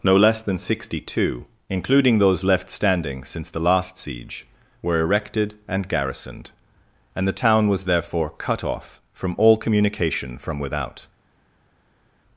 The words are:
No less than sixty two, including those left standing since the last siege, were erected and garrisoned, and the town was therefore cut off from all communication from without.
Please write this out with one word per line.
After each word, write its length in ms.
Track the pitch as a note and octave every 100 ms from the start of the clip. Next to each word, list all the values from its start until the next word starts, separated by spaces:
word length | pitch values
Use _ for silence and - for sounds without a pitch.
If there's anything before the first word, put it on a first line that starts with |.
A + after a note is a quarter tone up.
No 120 | G2
less 260 | G2 G#2+ A2+
than 160 | - F#2
sixty 420 | - A2 - D#2+
two, 460 | - - F2+ B1 - _ _
including 480 | F#2+ - C3+ C3 A2
those 260 | G2 F2+
left 260 | F#2 F#2 -
standing 540 | - G2+ F2+ D2 C2
since 260 | - E2 D#2+
the 100 | E2
last 380 | E2+ F#2 F2 -
siege, 500 | D2+ A#1+ A1 - - _ _ _
were 180 | F2 E2
erected 560 | E2 G2+ - G#2+ G#2 - -
and 200 | F#2+ F#2
garrisoned, 640 | D2+ C#2 C2+ - A1+ - _ _ _ _ _ _
and 120 | - F#2+
the 60 |
town 340 | F#2+ A#2 A2 G#2
was 160 | G2
therefore 460 | F#2 F2 D#2 E2+ D2+
cut 320 | - - A2+
off 360 | D#2 A#1+ - - _
from 220 | - F#2 -
all 200 | A2 A2
communication 800 | A#2 G#2 G#2 - E2 - C2 A#1+
from 220 | - D2
without. 460 | C#2+ D2 B1+ - - _ _ _ _ _ _ _ _ _ _ _ _